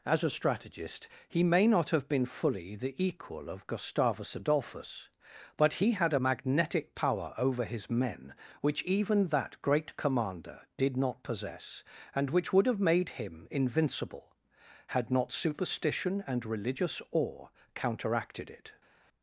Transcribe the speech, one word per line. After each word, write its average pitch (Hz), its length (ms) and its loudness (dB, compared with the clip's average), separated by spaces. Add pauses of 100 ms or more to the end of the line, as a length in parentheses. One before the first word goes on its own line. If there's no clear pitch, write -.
As 151 180 2
a 156 80 2
strategist, - 760 -4 (220)
he 170 140 2
may 180 240 6
not 196 240 4
have 147 180 0
been 131 160 2
fully 104 500 -2
the 127 260 -4
equal 82 480 -4
of 95 180 -10
Gustavus 113 680 0
Adolphus, - 760 -2 (480)
but 151 160 6
he 220 180 2
had 175 200 2
a 143 80 4
magnetic 131 800 0
power 98 420 0
over 123 280 2
his 104 260 -6
men 113 440 -2 (260)
which 147 220 0
even 202 460 2
that 139 340 0
great 151 340 2
commander 95 720 -2 (100)
did 131 200 0
not 131 260 0
possess, 95 600 -8 (320)
and 139 140 0
which 170 240 0
would 196 140 6
have 226 120 0
made 180 380 2
him 82 320 -8
invincible, 135 840 -2 (540)
had 123 200 0
not 127 240 2
superstition 175 920 -2
and 123 180 -2
religious 113 560 -4 (100)
awe 98 380 -2 (240)
counteracted 113 800 -2
it. - 240 -18 (480)